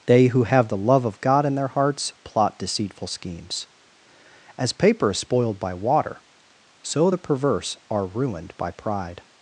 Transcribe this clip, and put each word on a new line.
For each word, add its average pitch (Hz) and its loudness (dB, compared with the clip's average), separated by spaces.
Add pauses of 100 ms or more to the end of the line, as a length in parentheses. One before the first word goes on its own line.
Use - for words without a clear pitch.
They 123 8
who 123 2
have 123 4
the 104 -4
love 123 2
of 107 -6
God 139 2
in 139 -2
their 139 -4
hearts 143 -2 (100)
plot - 0
deceitful 98 -6
schemes. 87 -12 (920)
As 131 -2
paper 180 4
is 92 -4
spoiled 117 -2
by 92 -4
water, 117 -2 (600)
so 170 0
the 190 0
perverse 131 -2 (140)
are 101 -2
ruined 98 -6
by 87 -6
pride. 95 -8 (200)